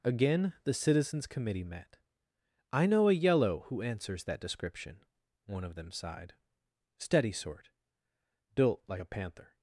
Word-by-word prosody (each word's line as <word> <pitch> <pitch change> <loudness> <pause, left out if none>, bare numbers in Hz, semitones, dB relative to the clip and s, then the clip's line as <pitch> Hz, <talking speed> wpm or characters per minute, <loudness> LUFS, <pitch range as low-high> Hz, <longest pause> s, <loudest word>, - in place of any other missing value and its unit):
Again 145 +10 +3
the 135 - 0
Citizens' 150 -1 +2
Committee 105 -9 -5
met. 90 0 -14 0.7
"I 145 +7 +4
know 215 +1 +6
a 200 - +8
yellow 175 -5 +4
who 125 - -6
answers 105 -6 -5
that - - -5
description," - - -8 0.4
one 95 -2 -8
of 85 -2 -10
them 85 +1 -13
sighed. 85 0 -9 0.6
"Steady 110 - +3
sort. 90 - -9 0.9
Built 135 -3 +3
like 95 -2 -7
a 90 - -9
panther. 90 -1 -10
120 Hz, 145 wpm, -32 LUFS, 90-150 Hz, 0.9 s, a